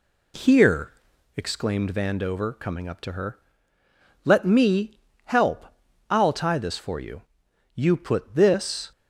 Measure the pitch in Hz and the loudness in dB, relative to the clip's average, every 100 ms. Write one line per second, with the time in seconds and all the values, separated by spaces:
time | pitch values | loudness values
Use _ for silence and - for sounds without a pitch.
0 | _ _ _ - - 269 151 76 73 _ | _ _ _ -2 4 6 6 4 -6 _
1 | _ _ _ - - - 113 101 98 92 | _ _ _ -12 -10 -6 -2 0 -2 -2
2 | 98 98 92 92 107 - 104 87 90 90 | -4 -2 -4 -4 -6 -6 -8 -8 -10 -12
3 | - 90 98 - _ _ _ _ _ _ | -10 -8 -10 -10 _ _ _ _ _ _
4 | _ _ 135 202 185 233 233 190 220 _ | _ _ 2 2 4 4 4 0 -4 _
5 | _ _ - 247 190 78 - _ _ _ | _ _ -2 0 0 -2 -16 _ _ _
6 | _ 220 185 143 165 165 90 - - 78 | _ 0 0 0 -4 -4 -4 -8 -8 -10
7 | 58 69 _ _ _ _ _ - 151 175 | -10 -14 _ _ _ _ _ -2 0 0
8 | - 113 - 120 202 185 - - - _ | -2 -4 -2 2 2 2 -4 -10 -12 _